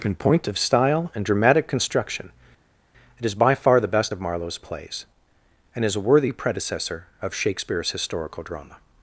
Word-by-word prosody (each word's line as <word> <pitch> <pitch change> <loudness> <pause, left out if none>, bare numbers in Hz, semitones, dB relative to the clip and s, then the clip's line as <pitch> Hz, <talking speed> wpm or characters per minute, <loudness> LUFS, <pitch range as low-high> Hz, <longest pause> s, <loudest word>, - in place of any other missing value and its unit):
In 100 -4 -2
point 155 - +2
of 105 -2 -3
style 150 - +2
and 105 - -5
dramatic 120 +10 +4
construction, 130 -3 -2 0.9
it 115 - -4
is 105 - -2
by 115 +5 +5
far 130 -2 +5
the 105 - 0
best 110 -1 0
of 100 - -7
Marlowe's 85 -2 -5
plays, - - -10 0.7
and 115 - -2
is 105 -1 0
a - - -2
worthy 125 +5 +4
predecessor 130 - -4
of - - -6
Shakespeare's - - -2
historical - - -6
drama. - - -13
115 Hz, 165 wpm, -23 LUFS, 105-135 Hz, 0.9 s, by